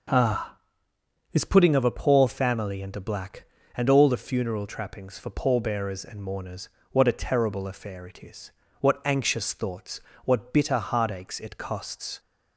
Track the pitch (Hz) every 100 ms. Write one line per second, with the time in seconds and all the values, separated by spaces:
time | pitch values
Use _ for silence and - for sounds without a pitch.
0 | - 131 117 104 - - _ _ _ _
1 | _ _ _ 160 - 196 175 143 120 -
2 | - 139 127 - 127 117 104 98 98 98
3 | 98 101 92 - _ _ _ - 123 139
4 | 143 120 - 127 117 110 101 - 101 -
5 | 95 - 117 - 135 123 110 104 98 95
6 | - 104 98 95 92 90 - _ _ 131
7 | 127 - - 127 113 95 95 92 104 92
8 | 90 - - - - _ _ _ 135 -
9 | 143 139 120 117 - - 104 90 - -
10 | _ - - 123 - 151 143 127 101 120
11 | 110 95 92 - 110 - - 107 - -
12 | - - _ _ _